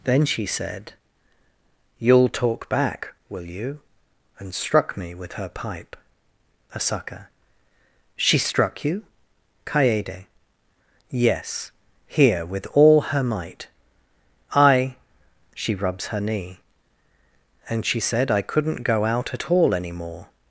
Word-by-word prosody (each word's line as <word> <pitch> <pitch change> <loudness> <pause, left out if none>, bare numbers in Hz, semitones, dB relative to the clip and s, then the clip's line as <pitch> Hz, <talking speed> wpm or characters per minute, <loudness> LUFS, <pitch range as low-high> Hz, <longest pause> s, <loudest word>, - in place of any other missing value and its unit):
Then 130 +4 +3
she 115 -7 -1
said," 95 - -5 1.1
You'll 125 +1 +6
talk 120 -2 -2
back, - - -2 0.2
will 90 - -9
you?" 115 +12 -8 0.6
and 95 -2 -10
struck - - +1
me 90 -3 -8
with 90 0 -12
her - - -7
pipe. - - -10 0.8
Asaka. - - -4 0.9
She - - +4
struck - - 0
you? 175 +9 -2 0.6
Kaede. 105 -9 0 0.9
Yes. 120 -2 -1 0.4
Here, 85 -1 +3
with 95 +2 -6
all 155 +1 +8
her 140 -1 -1
might. 105 -9 -6 0.9
i 135 -2 +6 0.6
She 110 - -3
rubs 95 -1 -4
her 105 -2 -4
knee.) 95 -4 -5 1.1
And 115 -1 -3
she 120 - +1
said 120 +3 0
I 105 -1 +3
couldn't 155 +6 -2
go 115 -3 +1
out 120 +4 -2
at - - -7
all 175 - +4
any 90 -1 -5
more. 85 0 -11
115 Hz, 120 wpm, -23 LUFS, 95-130 Hz, 1.1 s, all